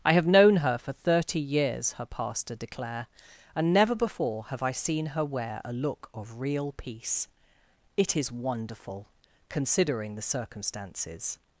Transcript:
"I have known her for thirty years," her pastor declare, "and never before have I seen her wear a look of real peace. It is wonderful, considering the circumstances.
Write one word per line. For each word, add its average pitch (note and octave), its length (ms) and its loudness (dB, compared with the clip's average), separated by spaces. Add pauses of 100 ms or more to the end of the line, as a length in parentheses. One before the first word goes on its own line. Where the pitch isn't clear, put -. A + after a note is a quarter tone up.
"I D#3 100 6
have E3+ 120 6
known G3 320 8
her C3+ 200 2
for C3+ 160 -8
thirty E3+ 460 0
years," C#3 540 0
her A#2+ 120 -8
pastor A2+ 500 -6
declare, A#2 520 -8 (480)
"and E3 180 2
never G#3+ 200 6
before C3 520 -2
have C3 180 -6
I C3 80 0
seen D#3 360 -2
her D3+ 160 -2
wear A#2 400 -4
a A#2+ 80 -8
look B2+ 420 -4
of A2+ 260 -12
real C#3+ 320 -2
peace. - 560 -6 (720)
It G3 180 2
is C#3 160 -2
wonderful, A2+ 760 -6 (420)
considering C3 680 0
the G#2+ 60 -8
circumstances. G2+ 1160 -6 (240)